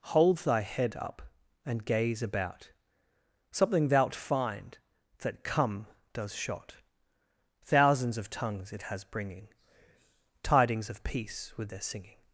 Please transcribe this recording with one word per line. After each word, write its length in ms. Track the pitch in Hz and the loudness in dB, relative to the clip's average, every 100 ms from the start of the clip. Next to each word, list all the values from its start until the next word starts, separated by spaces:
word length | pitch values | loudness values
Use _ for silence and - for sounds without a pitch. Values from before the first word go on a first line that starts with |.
"Hold 340 | - 156 175 175 | 2 4 6 4
thy 220 | 156 113 | 2 0
head 340 | 101 - 123 | 0 -2 -2
up, 260 | - - - - _ _ _ | -2 -8 -10 -20 _ _ _
and 200 | - 117 | -6 -6
gaze 380 | 107 110 117 110 | 0 0 0 -2
about! 480 | 113 101 90 - - _ _ _ _ _ _ _ _ | -4 -4 -4 -8 -20 _ _ _ _ _ _ _ _
Something 380 | - 196 180 147 | 0 2 4 6
thou'lt 260 | 139 131 | 6 4
find 600 | - - 135 120 101 - - _ _ _ _ | -2 -2 0 0 -6 -14 -20 _ _ _ _
that 240 | 120 - | -6 -6
"Come!" 440 | - - 123 101 107 _ _ | -4 0 0 -2 -10 _ _
does 200 | - 104 | -8 -8
shot; 440 | - - 101 - - _ _ _ _ _ _ _ _ | -6 -6 -8 -10 -20 _ _ _ _ _ _ _ _
Thousands 560 | - 147 143 139 123 113 | 2 6 6 6 0 -2
of 120 | 107 | -8
tongues 440 | - 113 101 92 | -6 -4 -6 -10
it 100 | 107 | -12
has 200 | - 98 | -8 -10
bringing 460 | - 110 101 92 101 _ _ _ _ _ _ _ _ _ | -8 -8 -8 -10 -16 _ _ _ _ _ _ _ _ _
Tidings 460 | - 143 120 110 107 | 4 4 6 0 -6
of 140 | 107 | -8
peace 500 | - 127 107 - - - | -4 -4 -6 -12 -12 -10
with 120 | 104 | -10
their 140 | 95 | -8
singing. 380 | - 107 92 - _ | -10 -10 -14 -20 _